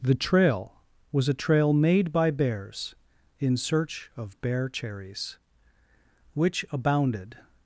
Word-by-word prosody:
The 135 +1 +4
trail 180 - +3 0.4
was 140 -2 +1
a - - +4
trail 150 +1 +3
made 170 +4 +4
by 165 0 +3
bears 115 -8 -3 0.4
in 130 -2 +2
search 155 +5 -2
of 105 -4 -11
bear 125 +1 -1
cherries, 100 -6 -8 1.0
which 175 +4 0
abounded! 130 -7 -1
140 Hz, 120 wpm, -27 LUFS, 120-155 Hz, 1.0 s, The